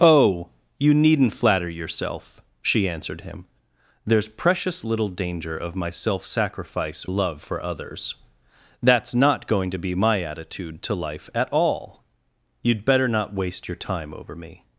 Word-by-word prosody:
"Oh, 130 - +7 0.3
you 145 +1 +6
needn't 150 -5 +6
flatter 90 -3 +3
yourself," 85 -1 -6 0.2
she 100 - +3
answered 80 -3 -6
Him. - - -12 0.6
"There's 110 -1 +3
precious 175 +10 0
little 110 -2 -1
danger 85 -3 -5
of 85 +2 -6
my 85 -2 -3
self 95 +1 -1
sacrifice - - -2
love 95 -5 -2
for - - -5
others. - - -6 0.7
That's 125 -2 +4
not 140 +4 +4
going 95 -4 +1
to 95 - -4
be 90 +1 -4
my 100 +1 +3
attitude 80 +1 -9
to - - -1
life 75 -4 -7
at - - 0
all. - - 0 0.6
You'd 120 -4 +2
better 130 +1 +4
not 105 -3 -1
waste 95 -2 -4
your - - -5
time 80 -5 -5
over - - -12
me." 85 0 -15
95 Hz, 155 wpm, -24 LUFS, 85-115 Hz, 0.7 s, Oh